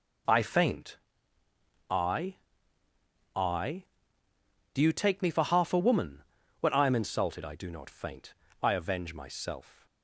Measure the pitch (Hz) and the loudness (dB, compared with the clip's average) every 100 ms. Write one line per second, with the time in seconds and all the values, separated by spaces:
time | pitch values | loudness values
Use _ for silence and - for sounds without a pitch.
0 | _ _ - 117 113 175 160 73 - - | _ _ 2 2 4 2 2 0 -10 -20
1 | _ _ _ _ _ _ _ _ _ 92 | _ _ _ _ _ _ _ _ _ 0
2 | 87 104 185 - _ _ _ _ _ _ | 0 -2 -4 -10 _ _ _ _ _ _
3 | _ _ _ - 90 85 101 180 - _ | _ _ _ -2 0 0 -2 -4 -12 _
4 | _ _ _ _ _ _ _ - 156 151 | _ _ _ _ _ _ _ 2 2 4
5 | 202 190 175 160 147 175 170 175 196 214 | 0 2 0 0 2 2 2 2 2 2
6 | 82 69 _ _ _ _ 165 139 139 123 | 0 -8 _ _ _ _ 0 2 4 2
7 | 104 - 92 - 78 76 90 85 69 - | 0 -2 -2 -2 -10 -8 -8 -8 -14 -10
8 | 82 67 - - _ _ 120 98 82 92 | -10 -10 -18 -20 _ _ 0 0 0 -4
9 | 85 78 69 - - 69 - - _ _ | -4 -10 -12 -8 -8 -8 -12 -20 _ _